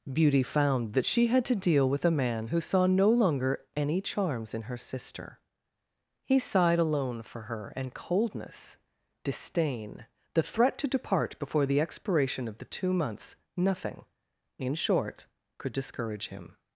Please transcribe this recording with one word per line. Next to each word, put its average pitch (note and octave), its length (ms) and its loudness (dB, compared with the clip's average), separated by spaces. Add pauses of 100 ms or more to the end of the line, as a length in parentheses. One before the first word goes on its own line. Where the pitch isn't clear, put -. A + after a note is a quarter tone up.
(100)
Beauty C#3 300 4
found B2+ 520 0
that B2 120 2
she A#3+ 220 4
had B3 180 2
to B3+ 100 0
deal D#3+ 320 4
with C#3 160 0
a E3+ 80 4
man A#2+ 360 0
who D#3+ 120 0
saw F#3 280 2
no F#3+ 240 4
longer D3 560 2 (100)
any D3+ 240 0
charms C3 540 -4
in A2 80 -4
her A#2+ 140 -6
sister. - 640 -10 (840)
He C4 160 2
sighed E3+ 400 4
alone C#3+ 420 0
for A2 220 -12
her, G#2+ 320 -6
and C3 180 -6
coldness, - 840 -4 (460)
disdain, B2+ 840 -4 (260)
the D#3+ 100 2
threat - 360 2
to - 80 -2
depart G3+ 500 -2
before C#3+ 300 0
the C#3 120 2
expiration D3 680 0
of G#2+ 100 -8
the - 80 -10
two - 280 -2
months C#3 420 -4 (200)
nothing, - 480 -2 (540)
in C3 160 -2
short, C#3 520 -2 (340)
could A#2 140 -6
discourage A2+ 560 -6
him. F#2+ 280 -14 (180)